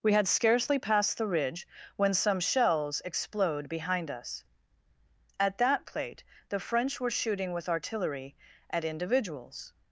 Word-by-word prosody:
We 215 -1 +5
had 210 -2 +4
scarcely 240 +7 +4
passed 210 -3 +2
the 225 - -1
ridge 165 -2 -1 0.3
when 200 0 +3
some 195 0 +3
shells 160 - +2
explode 175 -5 -1
behind 165 -1 -2
us. 120 - -8 1.0
At 195 0 +2
that 260 +3 +3
plate - - -7 0.3
the 200 - -1
French 245 +6 -1
were 250 -1 0
shooting 195 -6 -1
with 175 0 -5
artillery 155 -6 -3 0.3
at 170 -1 -1
individuals. 165 - -3
190 Hz, 140 wpm, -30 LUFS, 165-220 Hz, 1.0 s, We